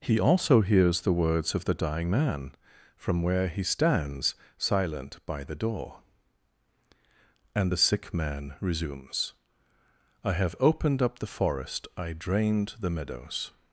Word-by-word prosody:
He 110 -2 +2
also 150 -6 +6
hears 95 -4 +4
the 90 -1 +2
words 80 -1 +1
of - - -2
the - - +1
dying 80 +2 -2
man 85 - 0 0.4
from 85 - -1
where 90 +2 +1
he 95 +3 -4
stands 80 - +1 0.2
silent 80 -8 -1
by 70 - -5
the 75 +2 -8
door. 110 +6 -5 1.5
And 95 -3 +2
the 90 - 0
sick - - +3
man 70 -3 -4
resumes: 80 -7 -3 0.9
"I - - 0
have 90 -1 0
opened 150 -4 +4
up 125 0 0
the 110 - -5
forest, 65 -9 -3
I 85 -2 -5
drained 105 +5 0
the 90 -5 -2
meadows. 75 -7 -5
90 Hz, 140 wpm, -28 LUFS, 80-105 Hz, 1.5 s, also